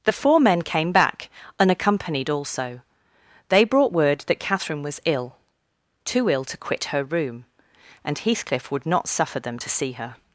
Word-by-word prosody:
The 215 - +3
four 295 +8 +5
men 185 - +5
came 160 +1 -1
back - - +3 0.3
unaccompanied 185 -7 +2
also. 130 -4 -4 0.7
They 195 +3 +7
brought 265 +2 +3
word 145 -4 +2
that - - +1
Catherine 160 -6 -2
was 145 0 -8
ill: 130 -6 -2 0.7
too 250 -4 +1
ill 135 -1 0
to - - -8
quit - - -5
her 140 - +1
room; 135 -5 -4 0.6
and 145 - -3
Heathcliff 220 - -2
would 140 0 -5
not 180 +2 0
suffer 155 -4 -1
them 120 -1 -8
to 120 - -9
see 135 -3 -2
her. 115 -1 -11
150 Hz, 170 wpm, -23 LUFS, 135-190 Hz, 0.7 s, They